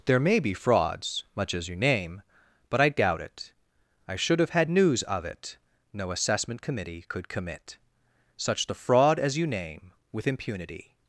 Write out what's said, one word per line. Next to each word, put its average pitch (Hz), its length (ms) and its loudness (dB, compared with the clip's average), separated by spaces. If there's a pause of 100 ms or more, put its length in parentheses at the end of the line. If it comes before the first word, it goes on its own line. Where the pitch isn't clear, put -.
There 127 140 4
may 190 200 4
be 117 140 0
frauds, - 680 2 (120)
much 101 180 -4
as 87 140 -4
you 90 80 -8
name, 95 460 0 (480)
but 123 120 2
I 151 80 6
doubt 92 320 2
it. - 300 -16 (560)
I 95 80 -8
should 165 240 0
have 165 120 2
had 165 200 2
news 170 340 4
of 90 220 -4
it. - 320 -12 (340)
No 95 200 -6
assessment 110 500 -2
committee 87 460 -6
could 87 200 -8
commit - 500 -8 (600)
such - 260 -2
the 98 80 -6
fraud 139 460 4
as 139 160 0
you 165 100 0
name 92 460 -6 (220)
with 107 120 -4
impunity. 87 640 -6 (180)